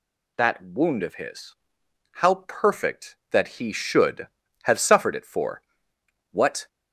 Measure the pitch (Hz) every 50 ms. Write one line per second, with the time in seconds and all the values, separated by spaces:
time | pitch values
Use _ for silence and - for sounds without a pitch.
0 | _ _ _ _ _ _ _ - 120 117 - - 92 90 87 117 151 107 - 107
1 | 87 80 - - 78 - - - - - _ _ _ _ _ _ _ _ _ _
2 | _ _ _ - - 180 190 185 - - - - - 202 - - - 73 - _
3 | - - _ _ _ _ - 104 90 - - - 123 110 98 - - - - 131
4 | 98 69 67 - - _ _ _ _ _ _ _ _ - 117 - - - 214 196
5 | - 107 - 69 _ - - 90 71 55 50 - _ _ _ _ _ _ _ _
6 | _ _ _ _ _ _ _ 90 123 143 - - - _ _ _ _ _